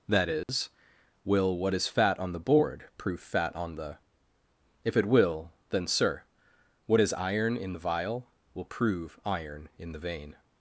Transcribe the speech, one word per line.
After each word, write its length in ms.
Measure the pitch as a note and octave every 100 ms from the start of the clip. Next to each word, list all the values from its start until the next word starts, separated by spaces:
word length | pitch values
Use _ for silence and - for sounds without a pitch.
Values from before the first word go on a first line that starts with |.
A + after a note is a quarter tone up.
| -
That 220 | G3+ F3+
is, 400 | D#3+ - C3 - _ _ _ _ _
will 340 | G2 G2 F#2+ F2+
what 160 | F#2+
is 140 | F#2 -
fat 320 | - G#2 F#2
on 120 | F#2
the 80 | E2+
board 460 | E2 D3+ C#2 - - -
prove 220 | G2+ F2
fat 360 | - F#2 E2
on 200 | - E2+
the? 220 | D#2 D#2 D2 _ _ _ _ _ _ _ _
If 140 | A#2 A#2
it 80 |
will, 460 | G2+ B2 F#2 D#2 E2 _ _
then, 180 | G2 F2
sir, 360 | - G#2 D2 _ _ _ _ _ _
what 160 | - A2
is 140 | G2+
iron 440 | - F#2 G#2 A2+ A#2+
in 160 | F#2+
the 80 | E2+
vial 480 | E2+ E2+ F#2 A#2+ - _ _
will 120 | F#2+
prove 540 | F2 - A#2 F#2 D#2+ -
iron 440 | G#2 F#2 D#2 D2 D#2 -
in 140 | E2+
the 80 | D#2
vein.' 360 | E2+ E2 D2 - _ _